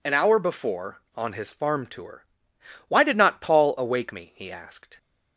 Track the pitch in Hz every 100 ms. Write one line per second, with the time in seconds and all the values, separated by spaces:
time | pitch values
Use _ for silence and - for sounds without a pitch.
0 | 147 143 185 220 175 - 120 87 95 -
1 | _ - 113 101 104 - 147 147 120 -
2 | 87 - _ _ _ _ - - _ 220
3 | 294 214 196 - - 156 147 - 123 123
4 | 117 98 85 _ 95 87 82 - _ -
5 | _ _ _